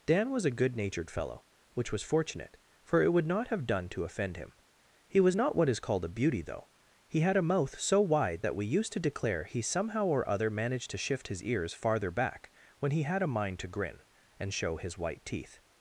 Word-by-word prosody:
Dan 205 - +4
was 255 -3 0
a 145 - +4
good 125 +1 +1
natured 95 -6 -4
fellow, - - -6 0.3
which 120 - -3
was 105 - -2
fortunate, 155 +5 -1 0.3
for 170 - +4
it - - +5
would 175 -2 +4
not 215 +8 0
have 190 - -2
done 90 -2 0
to - - -4
offend 100 -5 -4
him. - - -12 0.5
He 195 - +4
was 185 0 +6
not 240 +8 +2
what 165 -4 +5
is 115 -4 +1
called 90 -3 -1
a - - -4
beauty 120 - +1
though; - - -11 0.4
he 160 - +1
had 190 +5 +4
a 195 - +5
mouth 170 -5 +1
so 195 - +5
wide 150 - +3
that - - -1
we 105 0 -2
used 195 - +1
to - - -2
declare 120 - -1
he 120 - -4
somehow 210 - 0
or 145 -9 +2
other 110 +2 +1
managed 120 +4 -2
to - - -5
shift 135 -2 -2
his 95 -3 -6
ears 105 -7 -1
farther 110 -5 0
back - - -2 0.3
when 145 0 0
he 155 +1 +2
had 190 +6 0
a 155 -8 0
mind 100 -4 -2
to - - -6
grin, 95 -1 -5 0.4
and 100 0 -5
show 80 -5 -1
his 90 +1 -8
white 85 -1 -5
teeth. - - -8
130 Hz, 230 wpm, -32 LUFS, -, 0.5 s, was